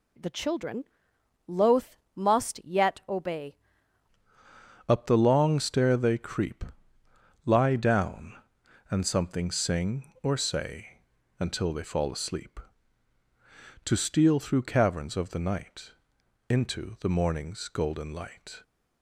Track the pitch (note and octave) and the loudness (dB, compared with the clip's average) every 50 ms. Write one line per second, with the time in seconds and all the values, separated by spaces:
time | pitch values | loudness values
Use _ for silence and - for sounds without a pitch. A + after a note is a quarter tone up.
0 | _ _ _ - - F3 - - - C#4+ E4+ C4+ E3+ C#3+ - A#3 C#4+ _ _ _ | _ _ _ -10 -10 -8 -8 -4 -2 -2 -2 -2 -4 -6 -6 -6 -10 _ _ _
1 | _ _ _ _ _ _ _ _ _ - F3+ F3+ G3+ A#3 A#3+ B3+ - - _ _ | _ _ _ _ _ _ _ _ _ -6 2 4 6 6 6 4 2 -4 _ _
2 | _ _ _ F3+ F#3+ G3+ G#3+ A#3+ - - - - - D3+ F3 F#3+ F#3+ F#3+ - - | _ _ _ -2 2 4 4 4 2 -4 -10 -12 -14 -2 2 2 2 2 2 -2
3 | _ - G3 F#3 E3 F3+ E3 D#3 C#3+ C#3+ - _ _ _ _ _ _ _ _ _ | _ -6 -6 -4 -4 -6 -6 -6 -8 -12 -16 _ _ _ _ _ _ _ _ _
4 | _ _ _ _ _ _ _ _ _ - - - - - - - _ - A#2+ - | _ _ _ _ _ _ _ _ _ -20 -20 -20 -20 -20 -20 -16 _ 0 0 0
5 | _ - B2 A2+ A2+ A#2+ C3 C#3+ D3+ D#3 D#3 D3 - - - C3+ B2+ B2+ B2+ B2 | _ 2 4 6 6 6 6 6 4 4 2 0 -2 0 0 2 4 4 4 4
6 | B2 A#2 A#2 A#2 - - - - G#2+ - - _ - - - _ _ _ _ _ | 2 2 0 0 -4 -6 -2 -2 -2 -2 -4 _ -10 -10 -10 _ _ _ _ _
7 | _ _ _ _ _ _ _ _ _ - A2+ A#2 C3 C3+ C3+ A#2+ A2+ A#2 A#2 G#2 | _ _ _ _ _ _ _ _ _ 2 4 4 4 4 2 2 2 2 2 2
8 | F2+ D#2+ - - - F2 - - _ _ _ _ _ _ - _ _ _ G2 G2 | 0 -2 -6 -12 -16 -18 -18 -20 _ _ _ _ _ _ -20 _ _ _ -2 -2
9 | F2+ - - G2 F2 E2+ - F2+ F2 F2 - - - - F2 E2+ F2 G2 A#2 C#3 | 0 0 0 0 -2 0 -2 -4 -4 -2 -2 -4 -2 0 0 0 0 -2 -4 -4
10 | - - _ - - C#3 C#3 C3 - - - - - - - - - - - _ | -8 -12 _ -6 -2 -2 -2 -2 -2 -4 -4 -4 -6 -6 -10 -14 -16 -18 -20 _
11 | _ _ _ _ _ _ _ _ F2 F2 - - F#2+ E2+ D#2 D2+ D#2+ - - - | _ _ _ _ _ _ _ _ -6 -4 -2 -2 -2 -2 -2 -4 -8 -4 -2 -2
12 | D2+ C#2 B1 - - - - - - - _ - - _ _ _ _ _ _ _ | -2 -2 -4 -8 -8 -6 -6 -8 -10 -12 _ -18 -20 _ _ _ _ _ _ _
13 | _ _ _ _ _ _ _ _ _ _ - - - - - - _ - A#2 - | _ _ _ _ _ _ _ _ _ _ -20 -20 -20 -20 -20 -14 _ -2 0 0
14 | - - - D#3 D#3 D#3+ D3+ C#3+ - - C#3 C3 B2 - - C3 A2+ G2 F2 E2+ | 0 -2 2 4 4 6 4 2 0 0 -2 -2 -2 0 2 2 2 4 2 -2
15 | D2 D#2+ - F#2+ E2+ - - F2 E2+ F#2 G2+ E2 - - _ - - - _ _ | -10 -6 -4 -4 -6 -4 -4 -4 -2 -2 -4 -4 -8 -12 _ -20 -20 -20 _ _
16 | _ _ _ _ _ _ _ _ _ _ B2 B2+ B2 - - - G2+ G2 A2 _ | _ _ _ _ _ _ _ _ _ _ 0 0 0 -2 -6 -8 -8 -12 -12 _
17 | - F#2+ F2 F2 F2 E2+ E2 D#2 D2 E2 F#2 - - - _ - D#2+ D2+ D#2 D#2 | -2 0 2 2 2 2 0 -2 -6 -10 -12 -12 -14 -10 _ -2 -2 -2 -2 -6
18 | D2+ D2+ D2 E2+ E2+ - - _ _ - - - - _ _ _ _ _ _ _ | -8 -8 -10 -10 -12 -14 -16 _ _ -20 -20 -20 -20 _ _ _ _ _ _ _